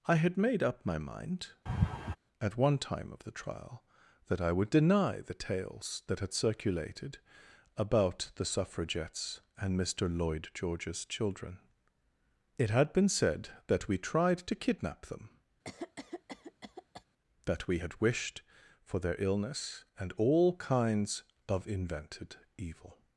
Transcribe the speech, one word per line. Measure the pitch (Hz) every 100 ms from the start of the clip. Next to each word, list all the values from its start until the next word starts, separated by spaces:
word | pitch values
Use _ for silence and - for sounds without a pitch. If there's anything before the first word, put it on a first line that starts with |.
I | -
had | 165 175
made | 180 226 226
up | 123 -
my | - 80
mind, | 71 53 53 180 - - - - - - - - _ _
at | 107 117
one | 139 143
time | - - -
of | -
the | -
trial, | - - - 50 120 _ _ _ _
that | _ 90
I | 85
would | 87 107
deny | 151 156 202 160 98
the | -
tales | - - 95 95 - - - -
that | 95
had | 98
circulated | - 117 107 107 87 76 - 139 - _ - - - _ -
about | 104 117 92 - -
the | -
Suffragettes | - - 95 - 82 85 78 - - - _ -
and | 98 92
Mister | 90 - 92
Lloyd | 85 82 78 82
George's | - 90 85 - 82
children. | - - 107 90 - 92 _ _ _ _ _ _ _ _ _ -
It | 113
had | 113 151
been | - 196
said | - 92 82 - - -
that | 92 -
we | 95
tried | - 156 180 175
to | - 226
kidnap | - 214 80 -
them, | - - 107 _ _ _ - - 349 - - - - - - _ - - _ - _ _ _ _ -
that | 85 -
we | 87
had | 85 -
wished | 110 120 - - _ - - _
for | - 95
their | 85 -
illness, | 98 101 104 151 - - _ -
and | 92 -
all | 113 160 180 180
kinds | - 131 117 107 101 - _ _ -
of | 95 110
invented | 98 87 76 78 - - - _ -
evil. | 85 76 - - _